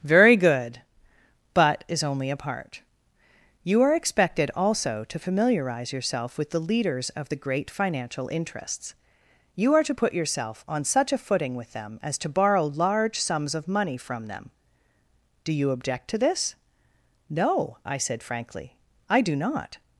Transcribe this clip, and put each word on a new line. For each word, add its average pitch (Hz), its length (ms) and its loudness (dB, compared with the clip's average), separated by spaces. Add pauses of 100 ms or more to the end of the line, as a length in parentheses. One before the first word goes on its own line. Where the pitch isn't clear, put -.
"Very 190 320 10
good. 139 460 2 (720)
But 151 320 4
is 160 180 -4
only 135 260 -4
a 139 80 -4
part. - 440 -10 (800)
You 208 180 4
are 285 140 4
expected 170 600 2
also 160 520 0
to 160 120 -8
familiarize 170 760 0
yourself 123 440 -6
with 151 140 -4
the 165 80 0
leaders 160 520 -2
of 147 180 -10
the 151 60 -2
great 139 340 -4
financial 139 580 -4
interests. - 640 -8 (640)
You 247 180 2
are 311 100 6
to 294 100 -2
put 233 220 0
yourself 135 540 -4
on 151 160 -4
such 262 280 0
a 269 60 -2
footing 147 380 -2
with 120 160 -12
them 110 300 -12
as 147 180 -6
to 156 100 -6
borrow 190 360 4
large 196 540 0
sums 147 340 -2
of 160 140 -6
money 185 300 -2
from 113 300 -10
them. 101 220 -12 (960)
Do 160 80 -4
you 139 180 0
object 127 400 -4
to 226 80 -2
this?" 294 380 0 (760)
"No," 214 560 0
I 139 120 -6
said 117 260 -4
frankly, 117 500 -10 (340)
"I 240 140 4
do 170 140 0
not." 185 420 -4 (220)